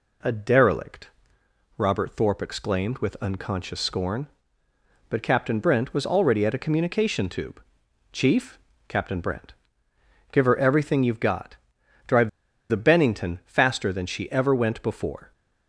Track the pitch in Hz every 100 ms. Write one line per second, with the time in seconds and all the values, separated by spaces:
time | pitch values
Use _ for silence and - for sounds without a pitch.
0 | _ _ 139 110 104 123 117 64 - -
1 | - _ _ _ _ _ _ - 98 101
2 | 98 - 107 98 87 - 104 92 101 131
3 | 101 - 101 95 - 92 - - - 98
4 | 90 113 147 _ _ _ _ _ _ _
5 | _ 113 - 127 - 110 175 120 127 147
6 | - 185 165 104 104 127 - 156 170 220
7 | 220 - 92 - 67 - _ _ _ _
8 | _ - 131 226 - - _ _ _ 104
9 | - 92 92 - - - _ _ _ _
10 | _ _ _ 143 127 - 131 151 147 143
11 | 123 110 110 90 - - _ _ _ _
12 | - 123 113 _ _ _ _ 107 113 170
13 | 135 104 90 87 _ - 131 - 104 92
14 | 92 - 95 135 135 131 113 110 - -
15 | 85 - - _ _ _